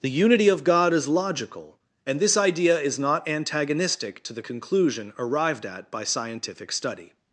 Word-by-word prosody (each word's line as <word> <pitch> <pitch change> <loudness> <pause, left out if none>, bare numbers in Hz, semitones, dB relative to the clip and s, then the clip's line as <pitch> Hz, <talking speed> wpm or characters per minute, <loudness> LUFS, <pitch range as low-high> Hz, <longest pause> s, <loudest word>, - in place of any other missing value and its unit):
The 135 - -2
Unity 210 - +5
of 190 - +1
God 175 -1 +4
is 155 -4 +1
logical, 145 - -3 0.3
and 135 +2 -2
this 210 0 +5
idea 175 -4 +3
is 140 -1 -2
not 145 +3 -1
antagonistic 150 +3 -2
to - - -10
the 115 - -10
conclusion 120 - -2
arrived 150 +5 -2
at - - -13
by - - -7
scientific 115 0 -5
study. - - -6
155 Hz, 165 wpm, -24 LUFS, 135-180 Hz, 0.3 s, Unity